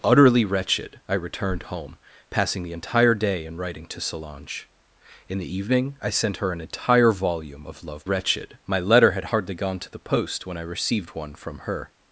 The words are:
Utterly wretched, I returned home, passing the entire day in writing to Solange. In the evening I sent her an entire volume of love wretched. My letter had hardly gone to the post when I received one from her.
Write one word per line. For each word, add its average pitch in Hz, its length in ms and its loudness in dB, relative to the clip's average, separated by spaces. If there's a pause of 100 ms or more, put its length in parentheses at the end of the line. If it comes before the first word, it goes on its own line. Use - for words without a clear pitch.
Utterly 123 420 8
wretched, - 640 -2
I 95 60 0
returned 92 500 -2
home, 82 340 -10 (340)
passing 98 320 0
the 85 100 -6
entire 117 420 2
day 98 300 0
in 82 140 -8
writing 85 300 -8
to - 120 -12
Solange. 76 720 -10 (580)
In 95 100 -4
the 82 160 -4
evening 127 460 0
I 104 100 -4
sent 101 280 -2
her 95 140 -2
an 85 80 -6
entire 120 520 4
volume 80 540 -4
of - 180 -14
love 76 240 -10
wretched. - 640 -2
My 95 140 -2
letter 98 320 8
had 90 140 -4
hardly 98 280 -2
gone 95 260 -4
to - 100 -12
the - 100 -14
post - 460 -4
when 87 120 -8
I 82 40 -6
received 87 520 -4
one 76 200 -8
from 76 260 -10
her. 92 320 -6 (200)